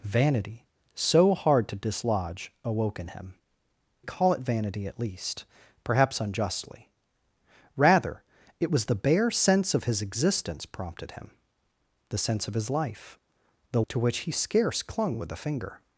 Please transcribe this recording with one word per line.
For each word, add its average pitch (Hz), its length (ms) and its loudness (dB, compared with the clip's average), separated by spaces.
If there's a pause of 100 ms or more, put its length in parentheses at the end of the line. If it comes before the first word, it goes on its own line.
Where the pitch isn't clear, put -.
Vanity, 117 600 0 (300)
so 185 400 4
hard 139 320 4
to - 80 -8
dislodge, 101 760 -4 (140)
awoke 110 340 -2
in 87 100 -8
him. 92 260 -14 (640)
Call - 320 0
it - 60 0
vanity 107 480 -2
at - 120 -10
least; 101 440 -6 (400)
perhaps 131 380 4
unjustly. - 680 -4 (880)
Rather 147 480 4 (380)
it 165 100 0
was 139 140 2
the 120 100 2
bare 170 340 2
sense 190 460 4
of 120 80 2
his 107 180 0
existence 107 640 -2
prompted - 460 -10
him; - 200 -16 (800)
the 107 60 -2
sense 110 300 0
of 107 80 -8
his 113 160 -2
life, 139 480 -4 (540)
the 120 140 4
to - 100 -4
which 120 300 0
he 165 40 -4
scarce - 520 0
clung 190 340 -2
with 82 140 -6
a 85 60 -8
finger. 127 420 -6 (180)